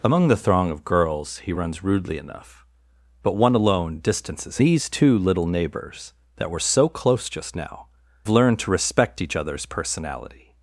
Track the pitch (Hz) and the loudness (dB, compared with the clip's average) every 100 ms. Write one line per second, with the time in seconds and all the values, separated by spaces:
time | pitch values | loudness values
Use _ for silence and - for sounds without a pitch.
0 | - 170 170 110 - 92 90 76 - 90 | 2 4 4 2 2 2 0 -4 -2 0
1 | 82 76 76 - - 87 82 80 95 98 | 2 -2 -8 -12 -8 -6 -6 -4 -2 -2
2 | 87 78 71 - - - _ _ _ _ | -2 -8 -10 -16 -18 -20 _ _ _ _
3 | _ _ 104 98 120 120 107 92 85 80 | _ _ -2 4 4 6 4 2 -2 -2
4 | 107 101 - 78 - - 143 165 - - | -2 -2 -6 -12 -8 2 4 2 -2 2
5 | 147 113 92 90 85 87 80 - 71 - | 4 4 2 0 0 -2 -2 -6 -12 -16
6 | - _ _ _ 85 82 - - 156 - | -20 _ _ _ -8 -4 0 2 2 0
7 | 127 123 - - - - 76 - - _ | 0 0 -2 -10 -10 -10 -10 -14 -20 _
8 | _ _ - 110 123 113 - 92 - - | _ _ 2 4 6 2 0 -2 0 2
9 | 117 - 85 - 76 73 - - 80 - | 0 -2 -6 -4 -6 -8 -8 -8 -6 -6
10 | 76 62 58 - _ _ | -8 -10 -12 -20 _ _